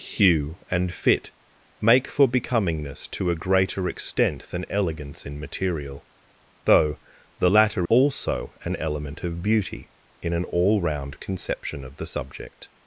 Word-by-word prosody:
Hue 80 -5 +2
and 90 0 +1
fit - - +1 0.5
make 120 +4 +5
for 140 -2 +4
becomingness 95 - -1
to 90 - -1
a 85 - +1
greater 95 +2 +1
extent - - 0
than 90 +1 -5
elegance 80 -8 -3
in 70 +1 -7
material, 75 -4 -4 0.6
though 75 -1 +5 0.4
the 90 - +3
latter 105 -3 +4
also 130 +4 +2
an - - -2
element 75 0 -5
of 85 0 -4
beauty 105 -1 -1 0.3
in 85 0 -2
an 85 +1 0
all 95 +3 +2
round 70 -4 -3
conception 90 -7 -4
of 65 +3 -13
the - - -6
subject. 65 - -6
85 Hz, 140 wpm, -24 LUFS, 75-100 Hz, 0.6 s, make